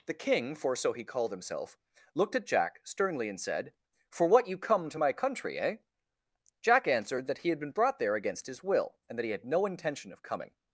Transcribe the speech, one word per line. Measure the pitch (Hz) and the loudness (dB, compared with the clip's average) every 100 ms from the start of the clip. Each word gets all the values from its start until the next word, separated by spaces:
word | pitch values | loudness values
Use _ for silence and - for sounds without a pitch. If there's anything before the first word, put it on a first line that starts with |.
The | - | -8
king, | 156 269 214 120 | -6 0 0 0
for | 156 139 | -4 -2
so | 123 131 | 0 -2
he | 117 | -2
called | 110 127 113 | -6 -2 -2
himself, | 95 - 71 - _ _ _ _ | -4 -8 -8 -8 _ _ _ _
looked | 147 208 | -2 0
at | 254 | 0
Jack | 202 107 85 - | 2 2 2 -4
sternly | - - 196 147 107 | -16 -2 -2 0 -4
and | 95 | -4
said, | - 82 131 _ _ _ _ | -4 -4 -6 _ _ _ _
"For | - 170 | 2 6
what | 247 196 | 6 6
you | 185 | -6
come | - 208 160 | 2 2 2
to | 156 | 2
my | 147 | 2
country, | - 269 254 - 69 | 2 -2 -2 -6 -2
eh?" | 127 220 _ _ _ _ _ _ _ _ | -2 -4 _ _ _ _ _ _ _ _
Jack | - 254 175 | 4 4 4
answered | 120 104 131 131 | 0 0 -4 -2
that | 135 | -2
he | 170 | -2
had | 156 | -2
been | 147 | -4
brought | 202 254 - | 0 0 2
there | 110 107 | 0 2
against | 101 90 - | 0 -4 -10
his | 127 | -10
will, | - 143 78 _ _ | 0 2 0 _ _
and | 117 | -6
that | 117 | -4
he | |
had | 101 | -4
no | 120 160 202 | -2 0 0
intention | 180 160 143 98 | -2 -6 -6 -14
of | - | -18
coming. | - 101 - _ _ | -8 -8 -8 _ _